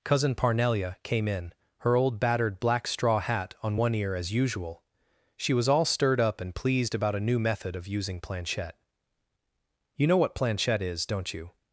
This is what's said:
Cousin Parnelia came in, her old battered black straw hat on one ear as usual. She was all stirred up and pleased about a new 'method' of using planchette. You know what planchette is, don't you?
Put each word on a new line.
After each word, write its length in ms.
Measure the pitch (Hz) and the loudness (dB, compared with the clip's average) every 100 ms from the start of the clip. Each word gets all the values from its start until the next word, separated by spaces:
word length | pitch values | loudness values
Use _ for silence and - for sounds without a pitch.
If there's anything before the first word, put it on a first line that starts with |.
Cousin 320 | - 143 139 | 2 2 2
Parnelia 600 | 123 123 113 120 110 92 90 | 2 2 2 2 0 -2 -8
came 240 | - 117 107 | -4 -2 0
in, 260 | 98 87 _ _ _ | -2 -6 _ _ _
her 160 | 120 | 2
old 240 | 123 131 107 | 4 2 2
battered 400 | 120 120 113 95 | 0 2 0 0
black 280 | 117 120 - | 0 0 -2
straw 320 | - 120 110 | 0 2 2
hat 360 | 95 110 92 - | 0 -2 -4 -6
on 160 | 110 107 | -2 0
one 180 | 117 | 0
ear 200 | 110 101 | 0 -2
as 180 | 92 87 | -2 -2
usual. 500 | 113 131 104 85 82 _ _ _ _ _ - | 0 0 -2 -8 -12 _ _ _ _ _ -8
She 160 | - | 0
was 160 | 123 120 | 2 4
all 160 | 147 | 4
stirred 340 | 165 - 139 127 | 2 2 2 4
up 220 | 113 - | 2 0
and 140 | 92 | -8
pleased 400 | - 131 131 117 | -2 0 0 0
about 200 | 110 107 | 0 0
a 60 | 101 | 0
new 180 | 107 120 | 0 0
'method' 360 | 110 104 95 | 0 -2 -4
of 120 | 90 90 | -8 -4
using 320 | 104 95 90 | -4 -4 -8
planchette. 560 | - 92 87 - 82 - _ _ _ _ _ _ _ _ _ _ _ | -6 -6 -4 -6 -6 -12 _ _ _ _ _ _ _ _ _ _ _
You 120 | - 147 | 0 2
know 100 | 180 | 4
what 180 | 151 | 2
planchette 480 | - 123 101 - 110 | 2 0 0 0 0
is, 220 | 90 85 | -2 -4
don't 280 | - 101 90 | -4 -4 -4
you? 180 | 87 82 _ _ | -10 -12 _ _